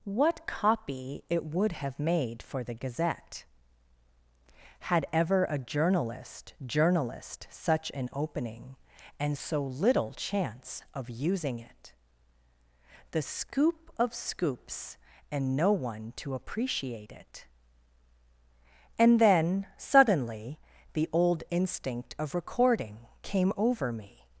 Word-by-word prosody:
What 290 +11 +1
copy 140 - -1
it 170 -1 0
would 180 +6 0
have 140 -3 -6
made 145 -8 0
for 130 -2 -6
the 120 - -7
Gazette! 130 +8 -4 1.4
Had 170 -2 +1
ever 185 +3 +4
a 145 -3 -2
journalist 145 -2 -1
journalist 150 0 +1
such 160 0 0
an 130 -3 -4
opening 130 -3 -6 0.4
and 145 0 -1
so 150 +1 -2
little 140 - +2
chance 175 - -4
of 135 -3 -6
using 140 +1 -2
it 115 - -19 1.2
the 160 - 0
scoop 320 - -1
of 240 0 +2
scoops, 160 - -4 0.4
and 135 -2 0
no 170 +9 +4
one 115 - -3
to 140 - -6
appreciate 130 - -4
it? - - -17 1.5
And 230 0 +8
then, 195 -2 +5
suddenly, 145 - +4 0.3
the 155 +1 0
old 175 0 +3
instinct 140 -9 -2
of 155 -2 -4
recording 175 - +1 0.2
came 190 0 +1
over 220 - +1
me. 105 - -11
155 Hz, 110 wpm, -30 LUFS, 130-195 Hz, 1.5 s, And